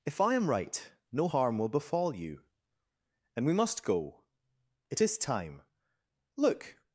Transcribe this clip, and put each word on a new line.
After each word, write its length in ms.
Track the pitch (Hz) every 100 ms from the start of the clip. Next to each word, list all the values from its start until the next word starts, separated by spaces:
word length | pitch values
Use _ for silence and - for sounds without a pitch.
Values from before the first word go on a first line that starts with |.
"If 160 | - -
I 140 | 208
am 160 | 254 185
right 440 | 110 85 - - _ _
no 160 | 127 170
harm 320 | 143 127 110
will 120 | 110
befall 440 | 147 - 170 175
you. 320 | 104 80 73 _ _ _ _ _ _ _ _ _ -
And 120 | 135
we 60 |
must 300 | 180 226 -
go. 420 | - 90 73 - _ _ _ _ _ _ _
It 100 | -
is 160 | 214 -
time. 460 | - 113 82 71 _ _ _ _ _ _ _ -
Look!" 400 | 285 - - - _